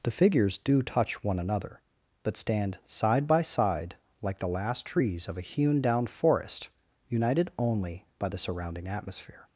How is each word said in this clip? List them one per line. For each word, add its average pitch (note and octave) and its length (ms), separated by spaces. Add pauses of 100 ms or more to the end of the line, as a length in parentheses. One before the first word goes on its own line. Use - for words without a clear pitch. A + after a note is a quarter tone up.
The A#2+ 80
figures D3 460
do C#3 240
touch - 420
one F#2+ 160
another, F#2+ 420 (420)
but - 140
stand G#2 480
side B2 420
by D#3 140
side F2+ 540 (260)
like G2 180
the F#2 80
last G2 380
trees F#2+ 420
of F2 100
a F2+ 40
hewn D3 400
down A#2+ 260
forest - 640 (400)
united B2 500
only G2+ 460 (120)
by G2 120
the F#2+ 80
surrounding E2+ 500
atmosphere. - 680